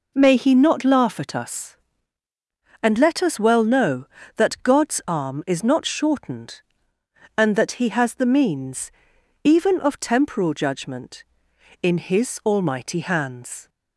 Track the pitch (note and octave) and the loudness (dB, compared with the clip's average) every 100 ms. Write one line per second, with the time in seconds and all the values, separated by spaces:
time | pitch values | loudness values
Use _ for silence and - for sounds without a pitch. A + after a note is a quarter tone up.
0 | _ C4+ C4+ C4 C4+ B3+ D4 - C4 C4+ | _ 4 4 6 4 4 4 2 2 2
1 | A#3+ - C#3+ C3 A#2 - - _ _ _ | 2 -2 -8 -8 -8 -12 -14 _ _ _
2 | _ _ _ _ _ _ _ _ A3+ A3 | _ _ _ _ _ _ _ _ 0 4
3 | D#4 - F4 - G#3+ A#3 A3 C4+ G3 B2+ | 2 2 -2 0 2 2 2 2 0 -2
4 | C3+ - - - A3 - - C#4 D#4 - | -10 -20 -18 -2 -2 0 2 2 2 -4
5 | - D#3+ C3+ C#3 - F3 A3+ D#4 - - | -4 -4 -4 -8 -4 -2 0 0 -2 -4
6 | D4+ C#4+ - A#2+ A2+ - _ _ _ _ | -2 -2 -6 -12 -14 -20 _ _ _ _
7 | _ _ - - G#3+ G#3 - - A#3+ G3+ | _ _ -10 0 0 2 -2 -2 -2 0
8 | A#3+ - B3 C#4 B3 C#3 C3 C3 - _ | -2 -2 0 2 0 -2 -8 -12 -14 _
9 | _ _ _ _ C#4+ E4 F#4+ F#4 C#4+ - | _ _ _ _ 2 4 2 0 -2 -4
10 | - A#3+ D4 - F3 D3 D3 C3+ - B2+ | -2 0 0 0 -2 -2 -4 -4 -10 -12
11 | B2+ - _ _ _ _ _ _ F3+ F3 | -14 -20 _ _ _ _ _ _ 0 0
12 | - F#3 B3 - A3 G#3 F3 C3 - F3 | 0 -2 -2 -4 -2 0 -2 -4 -6 -8
13 | E3+ E3+ C3+ B2 B2 - - _ _ | -2 -4 -4 -10 -16 -18 -20 _ _